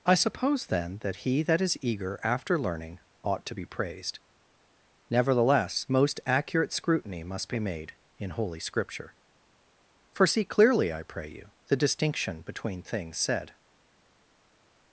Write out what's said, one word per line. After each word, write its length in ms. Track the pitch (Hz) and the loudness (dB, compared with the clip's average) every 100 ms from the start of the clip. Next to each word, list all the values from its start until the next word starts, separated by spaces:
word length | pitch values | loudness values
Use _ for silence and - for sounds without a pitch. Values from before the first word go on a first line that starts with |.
I 100 | - | 4
suppose 500 | 180 - - 269 285 | 4 2 0 0 0
then 320 | - 92 85 98 | 0 -2 -2 -4
that 180 | 101 92 | -4 -2
he 260 | - 135 | 0 0
that 180 | 156 165 | 2 2
is 160 | 185 - | 0 0
eager 380 | 123 104 95 101 | -2 -2 -4 -2
after 340 | 110 123 - 170 | -2 -2 0 0
learning 420 | 110 80 80 85 _ _ | 0 -2 -6 -12 _ _
ought 220 | 104 95 | -2 -2
to 100 | - | -4
be 120 | 98 | -10
praised, 560 | 87 - 92 87 - - _ _ _ _ _ _ _ _ _ | -8 -6 -6 -6 -10 -12 _ _ _ _ _ _ _ _ _
nevertheless 800 | 120 123 127 117 139 92 - - | 2 4 4 6 4 2 -6 0
most 320 | 135 143 - - | 2 2 0 0
accurate 440 | 131 - 165 156 | 0 0 -2 -2
scrutiny 520 | - - 160 101 87 | -2 0 0 0 -8
must 260 | 85 95 - | -6 -6 -4
be 100 | 120 | -2
made 340 | 104 82 80 - _ _ | -2 -4 -8 -16 _ _
in 140 | 95 | -6
Holy 280 | - 90 82 | -4 -4 -4
Scripture. 560 | - - 101 - - _ _ _ _ _ _ _ _ _ _ | -4 -2 -4 -8 -16 _ _ _ _ _ _ _ _ _ _
For 160 | - 185 | 2 4
see 180 | 226 | 4
clearly, 480 | 196 - 233 233 92 | 0 6 6 6 2
I 100 | 80 | -2
pray 260 | 80 - 76 | -6 -10 -10
you, 220 | - - _ - | -14 -18 _ -2
the 100 | 135 | 2
distinction 640 | 143 - 156 151 - 80 | 2 2 -2 -2 -6 -6
between 420 | - - 110 92 | -10 -8 -6 -6
things 340 | - 110 82 82 | -6 -6 -6 -4
said. 360 | - 113 78 - _ _ _ _ _ _ _ _ _ _ _ _ _ | -2 -2 -4 -18 _ _ _ _ _ _ _ _ _ _ _ _ _